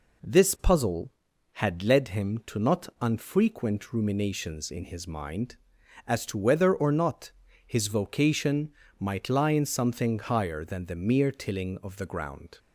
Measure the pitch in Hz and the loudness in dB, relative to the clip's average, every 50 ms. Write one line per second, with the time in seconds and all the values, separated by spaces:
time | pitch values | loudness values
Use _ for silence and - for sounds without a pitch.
0 | _ _ _ _ - 104 117 175 190 - - - - - 185 156 127 95 87 82 | _ _ _ _ -10 4 6 6 6 6 2 2 4 4 4 6 4 0 0 -2
1 | 98 - _ _ _ _ _ _ _ _ _ - - 101 87 87 95 107 131 143 | -6 -8 _ _ _ _ _ _ _ _ _ -2 -2 -2 -2 -2 2 4 4 4
2 | 135 - 92 107 98 98 107 117 _ - - 110 107 131 180 180 - - _ _ | 4 2 -4 -2 -2 -2 -4 -4 _ -6 -4 0 2 2 2 0 -2 -18 _ _
3 | 120 117 113 - - - - 185 220 220 - - - 110 104 104 - - - 117 | 0 0 0 -2 -4 0 2 4 4 4 2 -2 -2 -2 -2 -2 -4 -4 -2 0
4 | 107 104 101 101 104 101 95 - - 87 78 78 73 - 76 90 90 - 92 85 | 0 2 2 0 0 -2 -2 -4 -8 -8 -8 -8 -10 -8 -8 -10 -8 -8 -10 -10
5 | 85 82 80 76 71 71 80 98 123 - - _ _ _ _ _ _ _ - - | -10 -8 -8 -8 -8 -6 -6 -6 -6 -6 -8 _ _ _ _ _ _ _ -20 -20
6 | _ - 120 113 - - - 107 95 113 147 160 185 185 190 - 151 147 147 156 | _ -4 -2 -2 -2 -6 -6 0 2 2 4 4 4 2 4 2 2 2 2 2
7 | 170 156 - _ - - _ _ - _ _ _ _ _ - 120 104 104 107 107 | 0 0 -2 _ -16 -20 _ _ -20 _ _ _ _ _ -2 -2 -2 0 -2 -2
8 | 98 - - - 143 151 151 - - 147 139 147 151 151 _ _ - - _ _ | -2 -2 0 2 2 2 2 2 0 0 0 0 -2 -6 _ _ -20 -20 _ _
9 | 98 98 98 95 - - 127 135 147 156 151 151 147 - - - 123 120 117 - | -4 -4 -4 -4 -2 0 0 2 2 2 2 2 2 0 -2 0 0 0 0 0
10 | 123 117 113 107 - - 120 113 101 87 78 78 80 - 98 90 90 90 90 85 | 0 0 0 -2 -2 0 0 0 0 -2 -4 -8 -8 -6 -8 -8 -6 -6 -6 -4
11 | 90 107 127 135 139 139 131 - - - 101 95 92 92 92 - - 98 95 - | 0 2 4 4 2 2 -2 -4 -6 -4 -4 -4 -4 -4 -6 -8 -10 -12 -8 -8
12 | 98 87 - 85 76 71 71 73 76 80 - - _ _ | -8 -6 -4 -6 -6 -6 -8 -14 -16 -20 -20 -20 _ _